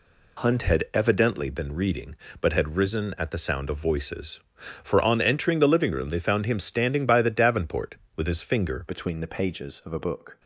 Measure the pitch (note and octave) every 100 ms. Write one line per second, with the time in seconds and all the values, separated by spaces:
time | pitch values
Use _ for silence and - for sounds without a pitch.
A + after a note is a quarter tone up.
0 | _ _ _ - A#2+ B2 - D#2+ - G#2+
1 | A2 G2+ A#2 - C#2+ C#2+ D2 D2+ G2 F2
2 | - D2+ - - E2+ E2 D2+ E2 G2 A2
3 | G#2 - E2 E2+ - C#2+ C#2 D2 D#2+ D2
4 | - - D#2 - _ _ - - - G2
5 | A2+ A#2 G#2+ D3 - E3 C#3+ E3 C#3 C#2
6 | C#2 E2+ - G#2 A2+ A2 - - B2 C#3+
7 | C3+ A#2+ A#2 A2 A#2 A#2 E2 A#1+ - -
8 | _ - D#2+ E2 - B2+ F2+ B1+ - F2+
9 | F2+ E2 D#2+ - F#2+ D#2+ C#2+ - - D#2+
10 | F2 D#2 - -